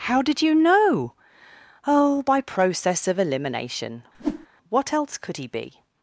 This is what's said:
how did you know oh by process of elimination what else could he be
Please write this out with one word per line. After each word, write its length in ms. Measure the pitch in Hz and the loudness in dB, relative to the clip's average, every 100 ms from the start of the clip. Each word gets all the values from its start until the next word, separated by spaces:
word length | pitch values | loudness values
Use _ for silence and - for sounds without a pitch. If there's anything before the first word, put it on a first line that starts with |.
how 180 | - 254 | 0 0
did 180 | 277 294 | 0 0
you 140 | 311 | 2
know 580 | 311 330 392 427 214 120 _ _ _ - - - _ | 4 6 6 4 2 -4 _ _ _ -20 -20 -20 _
oh 380 | - 285 285 285 | 2 4 4 2
by 200 | 269 269 | 0 0
process 720 | - - 185 175 180 175 - | 0 0 0 2 -2 -2 -2
of 100 | 180 | 0
elimination 880 | 180 131 143 120 123 - 117 117 - _ - 302 - _ _ | 0 -2 -4 -6 -8 -8 -10 -12 -18 _ -8 -6 -18 _ _
what 240 | 240 285 | -4 -2
else 260 | 302 294 - | -4 -4 -10
could 200 | - - | -10 -10
he 100 | 127 | -8
be 360 | 113 117 _ _ _ | -8 -10 _ _ _